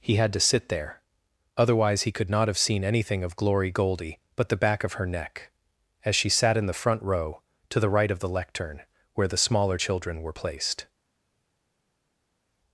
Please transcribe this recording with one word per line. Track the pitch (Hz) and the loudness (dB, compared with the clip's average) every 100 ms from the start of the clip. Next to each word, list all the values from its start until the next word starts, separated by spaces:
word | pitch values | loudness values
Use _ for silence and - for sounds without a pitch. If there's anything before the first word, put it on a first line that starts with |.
He | - | 2
had | 104 110 | 2 2
to | 98 | 2
sit | - 123 - | 2 2 0
there; | 82 73 - _ _ _ _ _ | -6 -6 -14 _ _ _ _ _
otherwise | - 117 113 107 104 | 0 4 4 4 2
he | - | -2
could | - 98 | -4 0
not | 104 110 | 2 2
have | 98 | 0
seen | - 104 | 0 0
anything | 95 113 104 98 | 0 0 0 -2
of | 90 | -4
Glory | - 104 98 95 | -2 0 2 0
Goldie | 90 95 90 82 - _ - | 0 0 -2 -6 -14 _ -4
but | 110 | -2
the | |
back | 101 110 107 | 2 2 0
of | 104 | -4
her | - 92 | -4 -4
neck, | 87 76 - - _ _ _ _ _ | -4 -8 -14 -20 _ _ _ _ _
as | - | -2
she | - 104 | 0 0
sat | - 113 110 | 2 4 4
in | 101 | 0
the | 85 | 0
front | 120 110 | 0 0
row, | 98 92 80 76 _ _ _ | 0 -2 -2 -8 _ _ _
to | 120 | 0
the | 107 | 2
right | 104 104 | 4 2
of | 90 | 0
the | 92 | -2
lectern, | 92 - - 85 73 - _ _ | -4 -4 -8 -8 -10 -18 _ _
where | - 98 | -2 0
the | 107 | 2
smaller | - 107 101 | 0 2 2
children | 90 - 92 90 82 | 0 0 -2 -2 -6
were | 80 | -8
placed. | - 87 73 - - - _ _ _ _ _ _ _ _ _ _ _ _ _ _ _ _ _ _ | -6 -8 -4 -6 -6 -12 _ _ _ _ _ _ _ _ _ _ _ _ _ _ _ _ _ _